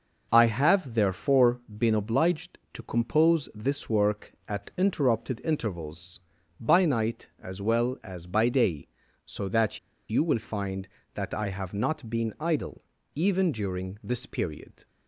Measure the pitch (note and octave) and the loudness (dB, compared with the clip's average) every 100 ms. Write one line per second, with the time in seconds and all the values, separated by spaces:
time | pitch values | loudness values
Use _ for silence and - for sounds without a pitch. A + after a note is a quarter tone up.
0 | _ _ _ A#2 A#2 A2 D3 F#3+ C#3+ A2+ | _ _ _ 4 6 4 2 2 2 2
1 | G2 F#2 - C3+ B2 B2 - G#2+ A#2 G#2+ | 2 0 2 4 4 2 -12 0 2 2
2 | G#2 A#2+ E3+ E3 - - _ - - A#2+ | 0 2 2 0 -8 -20 _ -16 -2 -2
3 | A#2 D#3 D#3+ E3+ - G#2 A2+ C#3+ - G#2+ | 0 4 4 4 -2 -4 -4 -4 -2 2
4 | G#2 G#2 - _ - G#2 - - F#3+ - | 2 0 -10 _ -6 -6 -6 -2 0 2
5 | C3+ A2+ - A#2 D#3+ D#3 A2 E2+ D#2 E2 | 0 0 -2 -4 -2 -2 -2 -4 -8 -10
6 | - - _ _ _ _ A#2 F3 F3 A#2+ | -14 -18 _ _ _ _ 2 4 4 2
7 | A2 A#2 - _ F#2+ F#2+ G2+ A#2 A#2+ B2+ | 0 -4 -16 _ -10 -4 0 2 0 -4
8 | G#2+ F2+ F2 G2+ A#2+ B2 A2 D2 - _ | -8 -10 -4 0 2 2 2 0 -12 _
9 | _ _ - - G2 A2+ A2 - _ _ | _ _ -12 -6 0 2 0 -2 _ _
10 | - A2+ E3+ A#2 - G#2 G2 F#2+ G2 _ | -2 0 2 -2 -2 -4 -2 -4 -8 _
11 | _ - F#2+ F2 G#2 F#2+ F#2+ G2+ B2+ D#3 | _ -6 -4 -4 -4 -4 -4 -2 -2 -2
12 | A#2 A2+ A#2 - E3 D3 E2+ - _ _ | -4 -2 -2 -2 -2 -2 -2 -10 _ _
13 | _ - F#3+ F3+ F#3 G#2+ G2 F#2 F#2 G2+ | _ -2 0 2 0 0 -2 -2 -4 -8
14 | G2+ B2 - - F2+ D2+ - - - _ | -4 -4 -4 -4 -2 -4 -14 -20 -20 _